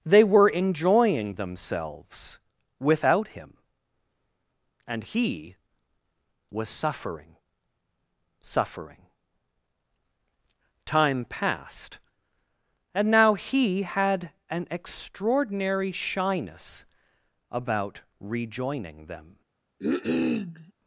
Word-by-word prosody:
They 205 +6 +9
were 205 -1 +8
enjoying 185 - +3
themselves 85 -6 -7 0.4
without 155 +9 +3
him, - - -17 1.3
and 115 -2 -5
he 95 - -3 0.9
was 110 +1 -5
suffering, 80 - -4 1.0
suffering. - - -5 1.8
Time 145 -5 +3
passed, - - -5 1.0
and 210 +2 +2
now 220 -1 +8
he 210 -2 +1
had 195 -2 0 0.2
an 170 +2 -4
extraordinary 195 +1 -2
shyness 185 -1 -3 0.7
about 110 -5 -4 0.2
rejoining 110 - -6
them. 80 -1 -15
160 Hz, 65 wpm, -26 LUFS, -, 1.8 s, They